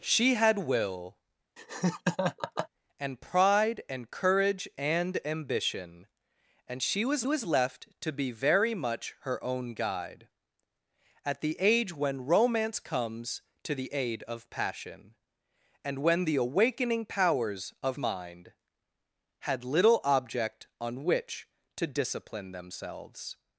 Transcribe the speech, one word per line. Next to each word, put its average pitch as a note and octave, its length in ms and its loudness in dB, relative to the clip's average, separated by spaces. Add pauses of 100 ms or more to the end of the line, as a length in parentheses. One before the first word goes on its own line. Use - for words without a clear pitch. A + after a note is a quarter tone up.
She B3 300 4
had A3 240 6
will, G2+ 600 -2 (1800)
and C#3 200 -4
pride G3+ 720 4
and B2+ 220 -6
courage F#3+ 680 2
and E3+ 480 0
ambition, A2 800 -4 (640)
and B2+ 160 -6
she G#3 220 0
was C4 200 -2
was C4+ 200 0
left C#3 440 0 (120)
to D#3 120 -4
be C3+ 200 -2
very E3 400 2
much C3 480 -4
her C3 240 -4
own B2 300 -4
guide F2+ 540 -6 (960)
at C#3+ 160 -2
the D3+ 200 0
age G#3 340 2
when C#3 320 -2
romance A3 540 4
comes A#2 600 -4 (200)
to C#3+ 140 -4
the C3 160 -6
aid A#2+ 320 -2
of A#2 260 -8
passion, F#2+ 640 -6 (680)
and C#3 180 -4
when E3+ 220 4
the D#3 100 2
awakening A3 720 2
powers B2 760 0
of C3+ 180 -2
mind F2+ 580 -6 (840)
had B2+ 240 -2
little F#3 400 4
object B2+ 640 0 (160)
on B2 220 -4
which - 440 0 (280)
to F#3 100 -2
discipline A#2 640 -4
themselves. F2+ 880 -12 (200)